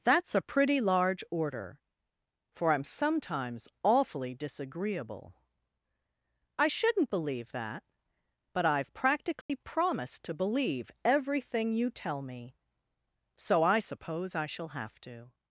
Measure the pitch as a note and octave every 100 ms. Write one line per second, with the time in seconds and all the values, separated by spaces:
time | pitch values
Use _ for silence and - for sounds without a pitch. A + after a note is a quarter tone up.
0 | - D#4 - G3+ - C#4 C#4 C#4+ G#3 F#3
1 | F#3 F#3 - E3+ D3+ B2+ F#2+ C3 _ _
2 | _ _ _ _ _ - E3 C#3+ C#3 -
3 | D4 D#4+ - D3+ B2 A#2+ - _ F#3+ B3
4 | C4+ C#3+ B2+ C3 D3 - C3+ E3 G#3 F#3
5 | A2+ G2 G2 _ _ _ _ _ _ _
6 | _ _ _ _ _ - D4+ - A4 G#4+
7 | C#4+ F#3 D3+ B2 A#2 B2+ A2 C3 _ _
8 | _ _ _ _ _ F3+ E3+ D3 C3+ -
9 | C4 D4 - - - C#4 - D#4+ F4+ A3+
10 | B2 - - D#3 F#3+ B3 B3 C3 A#2 _
11 | A3+ C#4+ C4+ C#4+ - A3+ A3+ A3+ B3 -
12 | F#3 C#3+ C3+ B2 A#2+ _ _ _ _ _
13 | _ _ _ - - F3+ E3 A3 - -
14 | - D#3+ F#3 F3 D3+ - D#3+ C3+ A2+ _
15 | - A#2 A#2+ _ _